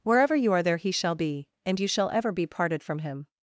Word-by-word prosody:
Wherever 260 Hz, +7 st, +5 dB
you 245 Hz, -8 st, +3 dB
are 180 Hz, -2 st, +3 dB
there 170 Hz, -1 st, +2 dB
he 190 Hz, +3 st, -3 dB
shall 175 Hz, -2 st, 0 dB
be, 150 Hz, -3 st, -4 dB, 0.2 s
and 190 Hz, 0 st, 0 dB
you 200 Hz, -, 0 dB
shall 200 Hz, 0 st, +1 dB
ever 225 Hz, 0 st, 0 dB
be 180 Hz, -3 st, -2 dB
parted 165 Hz, -1 st, -2 dB
from 155 Hz, -1 st, -6 dB
him." 145 Hz, -2 st, -9 dB
180 Hz, 260 wpm, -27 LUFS, 160-205 Hz, 0.2 s, Wherever